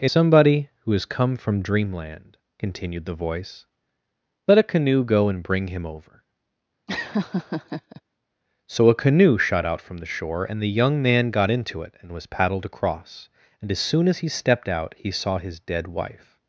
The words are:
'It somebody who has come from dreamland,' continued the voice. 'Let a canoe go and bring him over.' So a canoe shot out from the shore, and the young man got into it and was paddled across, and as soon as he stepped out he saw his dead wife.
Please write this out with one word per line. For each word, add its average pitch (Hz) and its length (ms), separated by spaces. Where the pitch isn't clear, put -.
'It 131 100
somebody 147 640
who 110 80
has 95 120
come 127 300
from 104 260
dreamland,' 95 760
continued 87 480
the 85 140
voice. 85 480
'Let 202 120
a 214 40
canoe 135 400
go 107 260
and 92 140
bring 95 240
him 87 180
over.' 78 380
So 113 220
a 113 120
canoe 143 380
shot 87 260
out 82 160
from - 160
the 85 140
shore, 85 340
and 107 160
the 104 180
young 143 220
man 120 300
got 101 180
into 117 320
it 85 180
and 87 120
was 85 160
paddled 92 360
across, - 640
and 101 120
as 92 80
soon 165 280
as 180 120
he 165 80
stepped - 420
out 80 300
he 101 100
saw 95 300
his 87 200
dead 85 280
wife. - 500